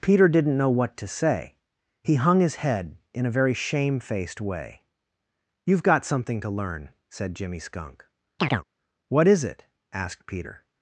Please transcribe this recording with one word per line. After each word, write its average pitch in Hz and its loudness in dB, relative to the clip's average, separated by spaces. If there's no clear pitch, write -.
Peter 190 6
didn't 151 4
know 135 2
what 123 0
to 104 -8
say. 101 -2
He 160 2
hung 170 4
his 170 2
head 98 -4
in 123 -4
a 120 -2
very 131 2
shame 139 -2
faced 98 -6
way. 85 -8
"You've 180 2
got 160 2
something 123 -4
to 104 -6
learn," 90 -6
said 92 -8
Jimmy 90 -8
Skunk. 76 -14
"What 156 4
is 185 6
it?" - -10
asked 95 -8
Peter. - -12